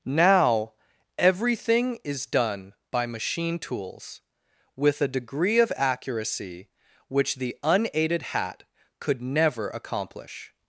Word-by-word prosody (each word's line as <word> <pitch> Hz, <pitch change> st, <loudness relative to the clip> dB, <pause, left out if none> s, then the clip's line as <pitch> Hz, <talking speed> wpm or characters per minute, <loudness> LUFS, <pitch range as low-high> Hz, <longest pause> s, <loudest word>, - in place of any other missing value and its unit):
Now, 135 Hz, -, +4 dB, 0.4 s
everything 230 Hz, +5 st, +3 dB
is 145 Hz, -1 st, -4 dB
done 100 Hz, -7 st, -1 dB, 0.2 s
by 120 Hz, -1 st, 0 dB
machine 165 Hz, +9 st, -3 dB
tools 95 Hz, -, -8 dB, 0.5 s
with 145 Hz, +2 st, +2 dB
a 145 Hz, -, +4 dB
degree 140 Hz, -, 0 dB
of 230 Hz, -1 st, +5 dB
accuracy 110 Hz, -8 st, -3 dB, 0.4 s
which 140 Hz, +1 st, +1 dB
the 130 Hz, -2 st, -5 dB
unaided 170 Hz, -2 st, +2 dB
hat -, -, -4 dB, 0.4 s
could 135 Hz, -4 st, -2 dB
never 130 Hz, -4 st, +1 dB
accomplish. -, -, -8 dB
140 Hz, 105 wpm, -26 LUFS, 120-170 Hz, 0.5 s, of